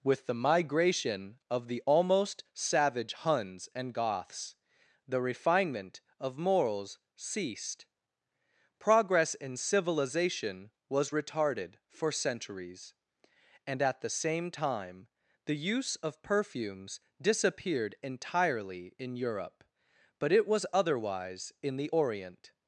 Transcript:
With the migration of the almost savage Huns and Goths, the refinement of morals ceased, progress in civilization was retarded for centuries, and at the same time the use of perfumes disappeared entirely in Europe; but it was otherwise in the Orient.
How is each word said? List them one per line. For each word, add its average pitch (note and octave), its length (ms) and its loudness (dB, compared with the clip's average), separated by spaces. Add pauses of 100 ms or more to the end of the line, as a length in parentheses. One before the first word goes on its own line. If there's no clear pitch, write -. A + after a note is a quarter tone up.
With C3+ 220 2
the B2 80 -2
migration C3 1040 2 (100)
of B2 200 -2
the A#2+ 180 -4
almost F3+ 680 4
savage C#3 600 0
Huns G2+ 640 -2
and B2+ 180 -6
Goths, A2 600 -4 (500)
the B2+ 160 0
refinement B2+ 800 0 (220)
of C3 160 -4
morals C#3 640 0 (180)
ceased, - 680 -6 (960)
progress F#3+ 560 4
in C3 220 -8
civilization D3 1120 0 (160)
was C#3 240 0
retarded D3 680 -2 (120)
for D#3 240 -2
centuries, F#2+ 800 -6 (760)
and C3 140 -6
at C3+ 220 2
the A2+ 80 -4
same E3 400 -2
time G2+ 580 -4 (380)
the D3 100 0
use G#3 400 -2
of - 260 -6
perfumes G#2+ 760 -2 (200)
disappeared D3 800 0
entirely A#2+ 960 -2
in B2+ 180 -6
Europe; A2+ 480 -4 (540)
but D3 120 2
it G3+ 160 6
was G#3 280 2
otherwise G#2 880 0
in C3+ 160 -4
the D3 120 -4
Orient. G#2 600 -2 (160)